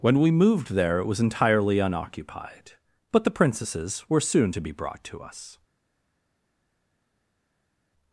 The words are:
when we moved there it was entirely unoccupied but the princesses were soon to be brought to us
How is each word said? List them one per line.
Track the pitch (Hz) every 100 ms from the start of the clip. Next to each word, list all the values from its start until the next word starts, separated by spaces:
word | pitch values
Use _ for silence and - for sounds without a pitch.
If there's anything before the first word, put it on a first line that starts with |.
when | 117 139
we | 160
moved | 165 202 214 117
there | 95 87 87
it |
was | 101 104
entirely | 113 - 117 107 101 101
unoccupied | 95 85 80 - 78 - - - - _ _ _ _
but | 220
the | 220
princesses | - 160 - 117 - 85 - -
were | 156
soon | - 180 101
to | 90
be | 80
brought | 76 71 -
to | - -
us | - - - - _ _ _ _ _ _ _ _ _ _ _ _ _ _ _ _ _ _ _ _ _ _ _ _ _